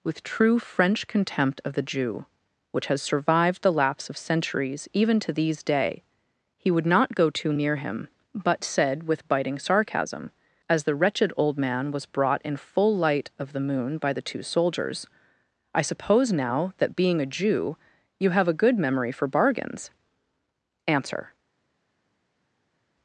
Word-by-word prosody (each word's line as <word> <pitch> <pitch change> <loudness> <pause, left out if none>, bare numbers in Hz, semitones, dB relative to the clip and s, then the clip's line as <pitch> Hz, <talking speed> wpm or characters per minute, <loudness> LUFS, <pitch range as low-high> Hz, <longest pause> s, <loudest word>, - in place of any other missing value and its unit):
With 160 -1 -5
true 225 +1 +3
French 200 -2 +1
contempt 150 - 0
of 140 - -5
the 140 - -1
Jew, 130 -5 -4 0.5
which - - -3
has 140 0 -1
survived 165 +5 +2
the 195 -2 +4
lapse 140 -2 0
of - - -10
centuries 145 -3 -2
even 220 +2 +4
to 190 - -3
these 155 0 -1
day, 145 -3 0 0.6
he 185 - +1
would 165 -1 +1
not 180 +3 +4
go 165 -3 +4
too 155 +1 -2
near 145 0 +1
him, 145 0 -7 0.3
but 175 -6 0
said 140 +3 0
with 160 -3 -3
biting 135 0 -1
sarcasm, 210 +9 0 0.4
as 160 -3 +2
the 155 - +1
wretched 195 +4 +2
old 150 -1 +1
man 130 +1 -1
was 145 -1 -5
brought 135 -1 0
in 150 -1 -3
full 200 +9 +1
light 155 -6 +1
of 140 -1 -8
the 135 - -5
moon 135 +1 -2
by 140 -3 -1
the - - -6
two - - -7
soldiers, 170 - -1 0.7
"I - - +4
suppose 230 +4 +2
now, 150 +3 -1
that - - 0
being 180 -2 +2
a 140 - 0
Jew, 160 +3 -1 0.4
you 195 - +3
have 190 0 +3
a 165 -2 +1
good 235 0 +5
memory 130 -6 0
for 140 +2 -3
bargains?" 240 - 0 1.0
"Answer!" - - -1
155 Hz, 160 wpm, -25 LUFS, 140-185 Hz, 1.0 s, good